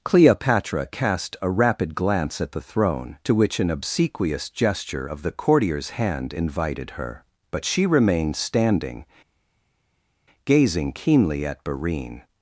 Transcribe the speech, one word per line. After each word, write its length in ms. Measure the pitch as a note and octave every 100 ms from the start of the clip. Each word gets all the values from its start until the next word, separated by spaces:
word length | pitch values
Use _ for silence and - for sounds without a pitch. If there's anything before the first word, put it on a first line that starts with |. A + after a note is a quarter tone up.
Cleopatra 840 | - F3+ D3+ G2+ C3+ A2 - D#2+ C2+
cast 500 | - B2 F#2 - -
a 60 | F#2+
rapid 420 | F#2 A#2+ A2 E2+
glance 480 | D#2 F#2 G2 D2 -
at 120 | D#2+
the 80 | D#2
throne, 560 | - A2 G2+ C2+ B1 -
to 120 | -
which 240 | A2 G#2 -
an 100 | F2+
obsequious 800 | D#2 - - E3+ - F2 C#2+ -
gesture 560 | - A2 F#2+ - C#2+
of 200 | C#2 D2+
the 100 | E2
courtier's 580 | - - D3+ G2 D2 C2+
hand 420 | - A2 C#2+ C2
invited 580 | - E2 D2+ D#2+ C2+ C2
her; 340 | - B1 - _ _ _
but 140 | D#2
she 200 | - -
remained 520 | F#3+ D3+ G#2+ E2 D#2 D2
standing, 720 | - A#2+ A2+ F#2+ C#2 A#1+ - _ _ _ _ _ _ _ _ _ _ _ _ _
gazing 480 | - D3 B2+ E2 C#2+
keenly 520 | - - D3 F2+ D2
at 200 | C#2+ C2+
Barine. 580 | - C#2 E2 D#2 A#1+ A#1+ _ _